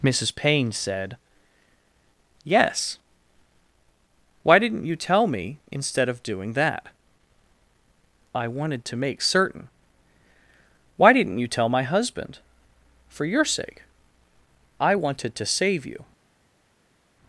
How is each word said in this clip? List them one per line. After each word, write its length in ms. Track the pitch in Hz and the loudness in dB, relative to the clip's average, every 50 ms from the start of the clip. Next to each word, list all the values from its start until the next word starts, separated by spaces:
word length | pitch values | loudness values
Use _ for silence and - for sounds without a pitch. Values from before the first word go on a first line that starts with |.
| - | 2
Missus 280 | 135 127 - 113 - | 2 2 2 -2 -4
Payne 400 | - - - 147 151 147 127 113 | -6 0 0 2 2 2 0 -2
said: 440 | 104 - - 98 95 95 95 98 120 _ _ _ _ _ _ _ _ _ _ _ _ _ _ _ _ _ _ _ _ _ _ _ _ _ _ | -4 -6 -6 -4 -4 -6 -6 -8 -10 _ _ _ _ _ _ _ _ _ _ _ _ _ _ _ _ _ _ _ _ _ _ _ _ _ _
"Yes" 540 | 147 180 170 - - - - - - - - _ _ _ _ _ _ _ _ _ _ _ _ _ _ _ _ _ _ _ _ _ _ _ _ _ _ _ _ _ | 2 4 4 4 4 0 -6 -8 -8 -10 -12 _ _ _ _ _ _ _ _ _ _ _ _ _ _ _ _ _ _ _ _ _ _ _ _ _ _ _ _ _
"Why 140 | 151 170 | 6 6
didn't 260 | 185 226 240 170 - - | 6 6 2 -2 -4 -4
you 120 | 156 165 | -6 -6
tell 320 | 156 - - 180 202 240 | -6 0 2 2 4 4
me 320 | 196 127 95 85 98 151 - _ _ | 2 0 -4 -4 -8 -10 -12 _ _
instead 380 | - 143 139 - - 143 127 123 | -10 -8 -8 -4 0 0 0 0
of 140 | 123 123 - | -2 -6 -6
doing 300 | - 104 95 95 110 117 | -8 -6 -6 -6 -4 -2
that?" 340 | 135 151 151 - - _ - _ _ _ _ _ _ _ _ _ _ _ _ _ _ _ _ _ _ _ _ _ _ _ _ _ _ _ _ - | 0 0 0 -2 -4 _ -16 _ _ _ _ _ _ _ _ _ _ _ _ _ _ _ _ _ _ _ _ _ _ _ _ _ _ _ _ -6
"I 140 | 127 117 | -4 -4
wanted 360 | 117 120 139 151 156 143 120 - | -4 -4 -4 -4 -4 -4 -6 -6
to 100 | - 123 | -8 -6
make 260 | 120 135 139 - - | -4 -4 -4 -4 -2
certain." 460 | - - - 185 190 - - - - - _ _ _ _ _ _ _ _ _ _ _ _ _ _ _ _ _ _ _ _ _ _ _ _ _ | -4 2 2 2 2 0 -4 -12 -18 -18 _ _ _ _ _ _ _ _ _ _ _ _ _ _ _ _ _ _ _ _ _ _ _ _ _
"Why 160 | - 175 214 254 | 6 6 8 8
didn't 240 | 262 - - 92 | 6 2 0 -2
you 100 | 120 123 | -4 -4
tell 220 | 120 - 131 113 113 | -4 0 0 0 2
my 140 | 123 127 135 | 2 0 0
husband?" 560 | 127 165 202 240 240 - - - - - - _ _ _ _ _ _ _ _ _ _ _ _ _ _ | 0 0 -2 -2 -2 -6 -10 -12 -12 -16 -20 _ _ _ _ _ _ _ _ _ _ _ _ _ _
"For 140 | - - 147 | -8 -6 -4
your 200 | 160 208 294 311 | -2 0 0 0
sake. 380 | - - - - - - - - _ _ _ _ _ _ _ _ _ _ _ _ _ _ _ _ _ _ _ | 0 -2 -4 -6 -10 -14 -20 -20 _ _ _ _ _ _ _ _ _ _ _ _ _ _ _ _ _ _ _
I 160 | 139 165 202 | 2 2 2
wanted 400 | 202 165 143 131 - - - - | 2 0 -4 -4 -4 -6 -8 -6
to 100 | - - | -6 -4
save 400 | - - - 185 202 196 151 127 | -4 -2 0 0 0 0 -2 -6
you." 220 | - - - - _ _ _ _ _ _ _ _ _ _ _ _ _ _ _ _ _ _ _ _ _ _ _ _ | -10 -14 -14 -18 _ _ _ _ _ _ _ _ _ _ _ _ _ _ _ _ _ _ _ _ _ _ _ _